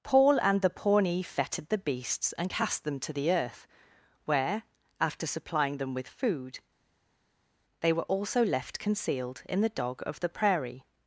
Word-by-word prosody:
Paul 270 +2 +7
and 195 0 +3
the 185 - +5
Pawnee 195 -3 +3
fettered 150 -3 -3
the 215 - +2
beasts 130 -10 -1
and 175 +2 -3
cast 180 - -1
them 140 -3 -3
to - - -3
the 145 +3 -1
earth, 175 -9 -1 0.6
where, 155 +10 +1 0.4
after - - 0
supplying 145 -4 -1
them 135 -2 -4
with 130 0 -5
food, 145 - -3 1.2
they 165 0 +4
were 165 0 -3
also 205 +5 +2
left 130 - -2
concealed 130 -12 -2
in 190 +2 +1
the 220 0 +1
dog 125 - -4
of 145 - -6
the 175 - -1
prairie. 165 - 0
165 Hz, 165 wpm, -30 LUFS, 135-200 Hz, 1.2 s, Paul